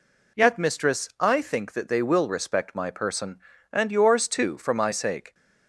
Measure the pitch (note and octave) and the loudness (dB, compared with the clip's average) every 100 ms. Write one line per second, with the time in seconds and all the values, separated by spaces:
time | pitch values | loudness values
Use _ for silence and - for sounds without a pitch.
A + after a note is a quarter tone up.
0 | _ _ _ - A#3+ A#3 E3 - D3 C3 | _ _ _ 2 2 4 -2 2 0 0
1 | - _ F#3 C#4 - B2 G2+ A#2+ - A#2+ | -6 _ 0 0 0 -4 -4 -8 -2 -2
2 | A#2+ F3 C3 F#2 - F#2+ - G2 F2+ - | 2 2 0 -4 -2 -2 -2 -6 -6 -4
3 | G#2 - G2 F2+ - _ _ - A3 G#3 | -6 -4 -10 -12 -20 _ _ -4 -2 4
4 | G#3+ A3+ - - A3 D2+ - A2+ G#2+ - | 4 4 0 -2 -2 -2 -4 0 0 -2
5 | A2 E2 - _ _ _ | -4 -6 -10 _ _ _